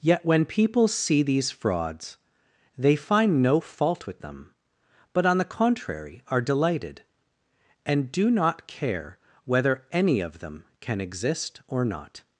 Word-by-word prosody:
Yet 170 +3 +4
when 160 -1 +4
people 220 +1 +3
see 155 -8 +2
these 135 -2 +1
frauds, 85 -9 -4 0.6
they 140 +3 +5
find 180 0 +3
no 135 +5 +4
fault 165 -3 -3
with 95 - -11
them 70 -2 -16 0.6
but 180 0 +2
on 180 0 +5
the 185 - +1
contrary 120 - -2
are 125 -1 +1
delighted, 140 - -1 0.9
and 145 -3 0
do 200 +6 +2
not 165 -8 +1
care 95 - -6 0.3
whether 130 +1 +1
any 175 - +2
of 85 -4 -7
them 80 -1 -14 0.2
can 115 -5 -4
exist 95 - -4
or 125 -2 -1
not. 105 - -7
140 Hz, 145 wpm, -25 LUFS, 105-170 Hz, 0.9 s, they